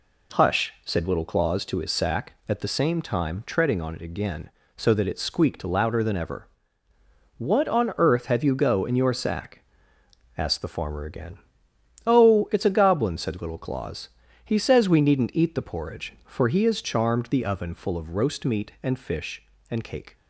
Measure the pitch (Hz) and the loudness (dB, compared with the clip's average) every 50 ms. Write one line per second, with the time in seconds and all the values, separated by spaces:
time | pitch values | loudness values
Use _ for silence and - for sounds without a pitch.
0 | _ _ _ _ _ _ - - 156 - - - - - - _ _ - - 95 | _ _ _ _ _ _ 2 2 4 4 2 -2 -4 -6 -10 _ _ -4 -4 -2
1 | 82 92 92 82 80 - - 101 85 82 87 101 - - - 90 76 - - - | 0 0 -2 -2 -2 -2 0 0 0 0 0 -2 -4 -4 -4 -4 -4 -4 -4 -2
2 | 87 82 80 - - - - _ _ - 107 - - 98 - - 139 156 170 170 | -2 0 -2 -2 -4 -8 -20 _ _ -6 -4 -4 -4 -6 -2 -2 0 0 0 -2
3 | - - 113 90 85 78 82 104 117 - - - 165 151 113 87 85 80 80 - | -4 -2 -2 -2 -2 -2 -4 -6 -8 -4 -2 0 2 2 0 0 -2 -6 -6 -8
4 | 85 82 85 98 104 101 80 78 78 - _ _ _ _ _ - - 120 110 104 | -10 -10 -6 -4 -4 -4 -4 -6 -10 -14 _ _ _ _ _ -2 2 2 2 2
5 | 98 92 87 - - - - - 165 135 - - - 90 87 95 110 117 113 117 | 2 -2 -4 -6 -8 -6 0 2 2 2 0 -4 -6 -2 0 0 0 0 0 0
6 | 110 110 104 87 82 - - - - _ _ _ _ _ _ _ _ _ _ _ | 0 0 0 -2 -4 -6 -8 -12 -12 _ _ _ _ _ _ _ _ _ _ _
7 | _ _ _ _ _ _ _ - 117 135 196 269 311 - - 233 240 226 - - | _ _ _ _ _ _ _ -8 -2 0 0 0 2 0 0 0 0 0 0 2
8 | 170 156 123 120 - - 123 117 151 143 131 135 147 131 110 98 90 90 123 127 | 4 4 4 4 2 0 -2 2 2 2 2 2 2 2 2 2 0 0 2 2
9 | 131 131 117 - - - 90 76 - - - - _ _ _ _ _ _ _ _ | 2 2 0 0 -4 -4 -4 -4 -8 -12 -20 -20 _ _ _ _ _ _ _ _
10 | _ _ _ _ _ _ _ - 80 76 - - - 85 - - 78 76 76 76 | _ _ _ _ _ _ _ -4 -2 -2 -2 -4 -6 -8 -6 -6 -6 -4 -6 -6
11 | 73 78 - 85 82 82 98 - _ _ _ _ _ _ _ _ _ _ _ - | -8 -10 -10 -12 -12 -12 -16 -18 _ _ _ _ _ _ _ _ _ _ _ -8
12 | _ 233 233 240 233 226 220 208 202 - - 202 - 208 190 220 202 190 180 147 | _ 4 6 8 8 8 6 6 2 0 -2 0 0 2 4 4 4 4 4 2
13 | 117 92 85 87 - - 82 90 - 82 82 80 - - - 64 - - - - | 0 -2 -2 -4 -4 -6 -6 -6 -8 -8 -8 -8 -8 -6 -6 -6 -6 -8 -10 -12
14 | - - _ _ _ _ _ _ _ - 214 214 - - 254 247 214 190 170 151 | -16 -18 _ _ _ _ _ _ _ -2 -2 0 4 6 4 6 6 6 4 4
15 | 147 143 143 131 120 - - - 165 165 - - - - - 85 78 80 76 - | 6 4 4 4 2 0 2 0 0 0 0 -6 -8 -6 -8 -8 -6 -8 -10 -12
16 | - - - _ _ - - - 131 113 135 190 220 233 214 - - - - 117 | -12 -14 -14 _ _ -14 -2 0 0 2 2 2 2 2 0 -2 -6 -2 0 0
17 | 113 113 117 120 117 - 139 131 - 101 98 - 90 85 85 - - 101 90 85 | 2 2 2 0 0 0 -2 0 0 -2 -4 -4 -4 -8 -8 -6 -4 -4 -4 -4
18 | 80 78 85 98 117 147 - - - 139 113 104 107 - - _ - 131 131 - | -6 -4 -2 0 0 0 -2 -4 -2 -2 -2 -2 -4 -6 -12 _ -4 -4 -4 -4
19 | - - 82 76 - - - - _ _ _ _ _ _ 120 113 - - - 76 | -4 -6 -6 -6 -6 -10 -14 -14 _ _ _ _ _ _ -6 -6 -6 -8 -10 -12
20 | - - _ _ _ | -12 -14 _ _ _